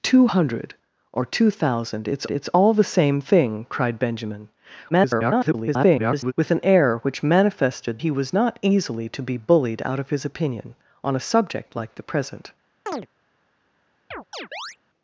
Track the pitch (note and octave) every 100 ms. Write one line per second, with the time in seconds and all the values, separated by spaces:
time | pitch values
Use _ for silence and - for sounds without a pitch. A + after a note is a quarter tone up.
0 | - B3+ B3 F#3 D3 - - - _ _
1 | _ - B2 - A3+ - D3 A#2 A2+ A2
2 | G#2+ C#3 - C#3 - F3+ G#3 G#3+ G3 -
3 | C#3+ C#3+ C#3 F#3+ B2 G#2+ A#2 - B2 A2+
4 | A#2+ A2+ G#2+ G#2 G#2+ _ _ - - E3+
5 | C#3+ A#2 A#2 A#3 A#3 A#2+ A2+ C#3 F#3 C#3
6 | A2 C#3 B2 - D#3 E3+ G3 F#3+ C3+ A2+
7 | C#3 - D3 F3 G3+ - C3 - - A2+
8 | D#3 C#3 C3+ F#3+ A#3+ - G3+ G3 - A2+
9 | A2+ - B2 B2 A2 E3+ B2 A2 - C3
10 | C3+ C#3+ C#3 - D#3 A#2 - - _ _
11 | C#3 C3+ - A3+ G#3+ A2 - A#2+ A2 -
12 | - D3+ B2+ G2+ - _ _ _ - D4
13 | F3 _ _ _ _ _ _ _ _ _
14 | _ - - B4+ C4 - - - _ _